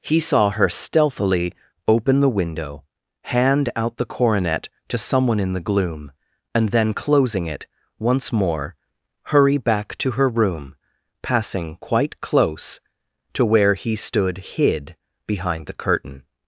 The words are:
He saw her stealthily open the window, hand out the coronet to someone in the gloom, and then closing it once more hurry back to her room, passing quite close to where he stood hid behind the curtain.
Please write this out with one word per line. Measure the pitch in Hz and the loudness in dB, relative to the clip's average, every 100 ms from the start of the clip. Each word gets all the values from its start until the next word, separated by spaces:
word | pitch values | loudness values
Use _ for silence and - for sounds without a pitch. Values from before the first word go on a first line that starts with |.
He | - 160 | 0 0
saw | - 127 104 | 2 2 2
her | 101 95 | 2 0
stealthily | - - 160 151 - 98 92 87 - _ _ - | 0 0 2 2 2 0 2 0 -6 _ _ 2
open | 113 117 139 | 2 4 2
the | 139 | 2
window, | 104 85 80 73 73 _ _ _ _ | 0 -2 -4 -8 -10 _ _ _ _
hand | - 120 127 139 131 | -4 0 2 2 0
out | - 117 - | -2 -4 -4
the | |
coronet | 123 - 120 104 87 80 - _ _ | -6 0 2 2 0 -2 -6 _ _
to | 120 | -4
someone | - 131 127 107 | 0 2 2 2
in | 95 | 0
the | 92 92 | -2 0
gloom, | 98 90 78 73 _ _ _ _ | 0 0 -6 -14 _ _ _ _
and | 117 110 | -2 0
then | 117 110 | 2 0
closing | 107 - 147 127 101 85 | -2 2 2 2 0 -4
it | 71 - _ _ _ | -8 -12 _ _ _
once | 110 131 - | -2 0 0
more | 110 92 78 76 - _ _ _ _ | 0 0 0 -6 -12 _ _ _ _
hurry | - 147 139 143 | 0 2 4 2
back | 120 107 104 - | 0 -2 -4 -4
to | 131 | -4
her | 113 135 | 0 0
room, | 113 104 80 69 - _ _ _ _ | 2 0 0 -10 -16 _ _ _ _
passing | - 123 107 95 82 80 | -4 -2 -2 -4 -6 -10
quite | - 117 147 - | -2 0 -2 -6
close | - 143 95 78 - - _ _ _ _ _ | -2 0 2 -2 -8 -8 _ _ _ _ _
to | - | -2
where | 113 110 101 | 2 4 4
he | 98 113 | 0 -2
stood | 110 - 113 95 90 - - | -4 -2 0 -2 -4 -10 0
hid | 139 78 71 - _ _ - | 0 0 -8 -18 _ _ -6
behind | 98 92 82 76 | -4 -2 -4 -8
the | |
curtain. | - - 90 65 67 _ _ | -8 -2 -2 -4 -16 _ _